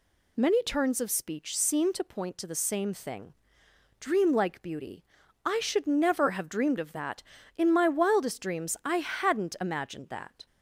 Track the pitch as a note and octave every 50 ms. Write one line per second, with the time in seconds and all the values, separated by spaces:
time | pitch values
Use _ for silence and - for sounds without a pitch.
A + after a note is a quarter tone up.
0 | _ _ _ _ _ _ _ - A#3 D#4+ G#4 A#4+ - - - D4 C#4 C4 B3 -
1 | B3 G#3 - - - - D#3+ D3+ _ - - - - - D4 D4+ D#4+ F#4+ F#4 -
2 | - _ - G#3 F#3 F3+ - - - E3 E3 - - - G#3 G3+ G3 G3+ F#3+ -
3 | - C#3+ B2 G2+ G#2+ - - _ _ _ _ _ _ _ _ _ _ _ _ _
4 | - B3+ E4 G4 G4 E4+ C#4 A3 G3+ F3+ - - - F3 D#3 D3+ C3+ - G2 -
5 | _ _ _ _ _ _ _ _ _ - G4 A4+ A4 - - G4+ D4 D4 C#4+ D4
6 | D#4 F4 F4 - D4 C4 F#3 F#3+ F3 D#3 - G#3 C4 D4+ C4+ E3+ D#3+ D3+ - D#3+
7 | D3 C#3 - - _ - - - - - _ - E4 E4+ E4 E4+ F4 E4 C#4 D4
8 | E4+ F#4+ A4 G4+ C4 B3+ - - - F#3+ F3 D#3+ E3 D#3+ - - _ F#3+ F4 F4+
9 | D4+ - - - - G4 D#4 A3 F#3 E3 - - F#3 F3+ D#3+ D3 C#3 - - C3
10 | C3+ _ B2+ G2 G2 - _ _ - _ _ _